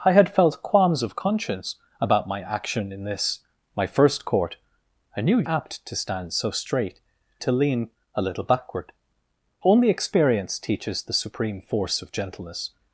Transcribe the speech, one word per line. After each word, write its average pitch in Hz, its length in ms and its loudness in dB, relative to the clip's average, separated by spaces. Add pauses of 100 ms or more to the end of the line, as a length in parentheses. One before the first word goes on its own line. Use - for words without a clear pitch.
I 185 100 6
had 190 200 6
felt 170 300 4
qualms 175 400 4
of 104 120 -6
conscience - 600 -4 (240)
about 104 280 2
my 98 140 -6
action 104 500 -4
in 98 120 -10
this, - 360 -4 (360)
my 98 100 0
first 139 400 2
court. 92 320 0 (580)
A 104 60 -4
new 185 240 2
apt - 400 -6
to - 80 -12
stand 92 380 -6
so - 180 -2
straight - 500 -4 (380)
to - 140 -4
lean 127 380 0 (260)
a 104 60 -2
little 95 220 -4
backward. - 500 -4 (720)
Only 226 240 6
experience 127 680 0
teaches - 460 -4
the - 100 -8
supreme 107 460 -4
force - 420 -4
of - 120 -16
gentleness. 90 580 -8 (220)